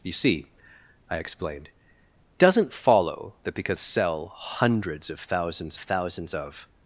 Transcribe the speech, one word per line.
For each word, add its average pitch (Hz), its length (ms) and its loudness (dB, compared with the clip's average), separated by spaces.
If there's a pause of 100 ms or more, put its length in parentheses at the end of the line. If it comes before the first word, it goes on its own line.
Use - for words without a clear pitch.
You 92 80 -6
see," 85 360 0 (640)
I 87 80 -4
explained, 76 520 -8 (680)
"doesn't 185 340 6
follow 92 680 2
that 92 120 -6
because 98 240 -4
sell 82 580 -2
hundreds 104 760 -2
of 78 100 -10
thousands 85 600 -4
thousands 90 560 -4
of... 73 360 -10 (160)